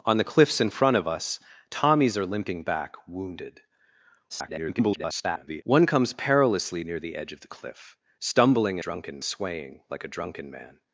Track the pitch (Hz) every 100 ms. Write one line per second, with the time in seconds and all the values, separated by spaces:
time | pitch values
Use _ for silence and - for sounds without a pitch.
0 | - 110 107 - 147 - 110 - 135 117
1 | 80 80 - - - - _ - 147 151
2 | 131 101 92 104 98 87 85 80 71 -
3 | - 92 95 82 65 - _ _ _ _
4 | _ _ _ - - 78 80 - 107 98
5 | 82 - 92 85 - 78 104 143 170 139
6 | 123 - 143 143 131 98 - 87 82 82
7 | 82 78 76 76 - - 123 - - _
8 | _ _ - - 123 120 104 92 85 87
9 | - 69 - - 95 82 69 67 _ 71
10 | 69 76 87 80 71 65 64 69 _